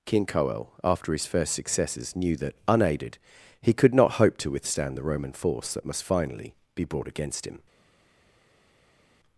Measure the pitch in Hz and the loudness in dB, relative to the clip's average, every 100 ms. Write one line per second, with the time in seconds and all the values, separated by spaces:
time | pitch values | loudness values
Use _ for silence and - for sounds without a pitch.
0 | - 110 98 85 69 53 - - 87 90 | 2 0 2 0 0 -2 -10 -4 0 0
1 | - 78 - 87 78 - - - 80 62 | 0 -4 -2 -2 -2 -4 -4 -2 -2 -4
2 | 60 90 87 78 69 - - 113 95 73 | -8 -4 -2 -2 -4 -4 2 4 2 0
3 | 58 - _ - - _ - 110 131 131 | -6 -16 _ -20 -20 _ 0 6 6 8
4 | 117 - 107 - 78 69 - - 71 64 | 6 6 4 4 -4 -4 -4 -4 -4 -4
5 | 76 73 69 - 90 62 - - - 71 | -4 -4 -6 -4 -2 -2 -6 -8 -6 -8
6 | - 92 73 55 - _ _ - 85 76 | 0 0 0 -8 -14 _ _ -8 -4 -4
7 | 69 - 73 - - - _ _ _ _ | -6 -6 -6 -8 -12 -14 _ _ _ _
8 | _ _ _ _ _ _ _ _ _ _ | _ _ _ _ _ _ _ _ _ _
9 | _ _ _ | _ _ _